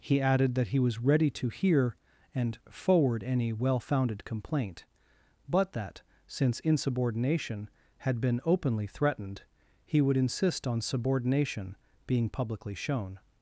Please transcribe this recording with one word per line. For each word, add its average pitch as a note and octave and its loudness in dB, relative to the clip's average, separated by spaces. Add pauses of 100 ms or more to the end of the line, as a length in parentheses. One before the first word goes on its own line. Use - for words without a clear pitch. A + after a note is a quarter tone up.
He C#3 2
added C3+ 2
that B2 0
he C3+ 2
was A#2+ 2
ready D3 4
to B2+ -4
hear C#3 2 (380)
and A#2+ -2 (100)
forward C3+ 2
any A#2+ 0
well B2+ 0
founded C3 0
complaint, A2+ -6 (600)
but F#3 0
that, G2+ -8 (260)
since B2+ 0
insubordination B2 0 (300)
had B2 -2
been A#2+ 2
openly B2+ 0
threatened, G#2 -4 (420)
he D3+ 2
would C3+ 4
insist C3+ 0
on A#2 -2
subordination B2+ -2 (300)
being A#2+ 0
publicly A2 -6
shown. G2 -4 (240)